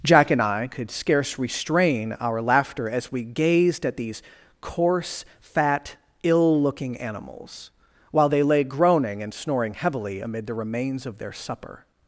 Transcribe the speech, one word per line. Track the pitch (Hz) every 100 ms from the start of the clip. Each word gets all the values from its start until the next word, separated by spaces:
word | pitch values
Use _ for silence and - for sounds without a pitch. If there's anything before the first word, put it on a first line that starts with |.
Jack | - 165 147
and | 131
I | 107 104 127
could | - 113
scarce | - - 143 139 -
restrain | 123 - - 165 180 120 110 107
our | 120 113
laughter | 117 131 139 - 113
as | 123 -
we | 131
gazed | 117 120 160 170 175 160
at | 143 120
these | 117 110 - - _ _
coarse, | - - 170 180 170 - - _
fat, | _ 160 147 143 - - _ _
ill | 170 165 165 156
looking | 143 139 131
animals | 120 120 104 117 - - - - _ _ _ _
while | 156 147
they | 143
lay | 143 147
groaning | 131 135 175 170 113 101
and | 104
snoring | - - 131 110
heavily | 104 175 135 104 98
amid | 117 110 107
the |
remains | 113 110 117 135 131
of | 127 107
their | 104
supper. | - - 123 - - _ _